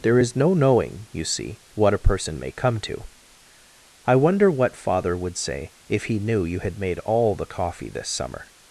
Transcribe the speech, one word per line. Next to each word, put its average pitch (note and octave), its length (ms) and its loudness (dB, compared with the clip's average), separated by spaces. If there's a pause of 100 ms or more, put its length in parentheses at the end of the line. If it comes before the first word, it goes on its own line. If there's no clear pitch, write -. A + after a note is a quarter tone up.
There A#2+ 180 4
is A#2+ 200 2
no D#3+ 180 4
knowing, B2 560 2
you D#2+ 140 -6
see, - 360 -6 (140)
what G#2 200 4
a F#2+ 40 -2
person E2+ 400 2
may C2 120 -8
come A#2 300 -2
to." - 240 -10 (1000)
"I B2+ 80 4
wonder F#3 360 4
what C3 260 0
father F2+ 420 -2
would F2+ 200 -6
say C#2 360 -8 (160)
if G#2 160 -2
he A2 140 -2
knew G#2 260 0
you E2+ 140 -4
had F#2 180 -6
made F#2 220 -4
all A2 360 0
the D2 100 -6
coffee E2+ 440 -6
this G1+ 200 -8
summer!" - 440 -10 (180)